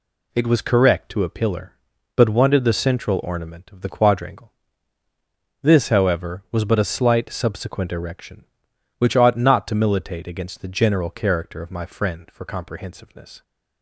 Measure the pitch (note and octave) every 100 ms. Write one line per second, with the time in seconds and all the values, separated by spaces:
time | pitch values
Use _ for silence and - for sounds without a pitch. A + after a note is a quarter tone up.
0 | _ _ _ A#2+ A#2+ A#2 - A#2+ C3 F#2
1 | _ G#2 F2+ - A2 F2 E2+ _ _ _
2 | _ - A2+ G#2+ C3+ C#3 A#2+ A2 C3 B2+
3 | - F#2+ - F2 E2 E2 - F#2 F#2 -
4 | G#2 G2 F2 F2 A#2+ _ _ _ _ _
5 | _ _ _ _ _ _ C#3 D#3+ - G#2+
6 | F#2+ E2+ E2+ F2+ _ A2+ G#2+ A2 G#2 -
7 | A#2+ A#2 - - A#2 G2+ - - F2+ F2
8 | E2+ E2 - - _ _ _ _ _ _
9 | A#2+ C3 B2 A#2+ B2 A#2+ - G#2+ A2 G2+
10 | - E2+ F2+ F2 F2 - F#2 - A2 G2
11 | E2+ - G#2+ E2+ - E2+ E2 F2 F2 -
12 | G2 E2+ E2 _ F#2 F#2+ F2 - F#2+ -
13 | - - - - _ _ _ _